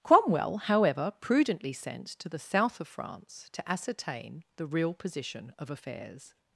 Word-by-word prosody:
Cromwell 345 - +7
however 210 -1 +3
prudently 235 - +2
sent 135 +9 -9
to 210 -1 -10
the 160 -2 -8
south 220 - +2
of - - -9
France - - -12
to 175 - -6
ascertain 180 - -6
the 165 - -6
real 165 +2 0
position 165 -8 -8
of 150 - -10
affairs. 145 -2 -11
180 Hz, 145 wpm, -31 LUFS, 155-215 Hz, -, Cromwell